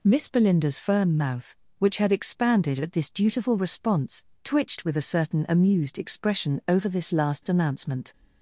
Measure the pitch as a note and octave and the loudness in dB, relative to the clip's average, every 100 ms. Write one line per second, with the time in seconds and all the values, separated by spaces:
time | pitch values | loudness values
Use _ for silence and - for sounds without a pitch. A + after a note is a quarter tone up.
0 | G3 C4+ - B3 G#3+ F3 D3 - - G3+ | 4 2 0 2 4 4 2 -2 0 0
1 | F#3 D#3 C#3 B2 - - _ _ G3+ - | 2 0 -2 -6 -10 -20 _ _ 0 2
2 | G3+ G3+ - - A#3+ A3+ D3+ C3+ D#3+ E3+ | 0 0 -2 0 2 2 2 -2 -2 -2
3 | D3+ - G#3+ B3 A#3+ A3 F#3 - A3+ F3+ | -2 0 0 0 -2 0 -2 -2 0 0
4 | B2+ - - - - D4 C#4 - E3 D3+ | 0 -6 -10 -18 -2 -2 0 -4 -2 -2
5 | - E3+ D#3+ D#3+ D#3 E3+ F#3 F#3+ C#3 - | 0 -2 0 -2 2 2 4 2 -2 -6
6 | F3 - G#3 G3+ D3 C#3 - F#3 G3 F#3 | -8 -4 -2 -2 -2 -4 0 0 0 -4
7 | E3+ D#3+ D3 C#3+ - F3+ D#3 C3+ - C3 | -2 0 0 -2 -2 0 0 -4 -6 -6
8 | - _ _ _ | -8 _ _ _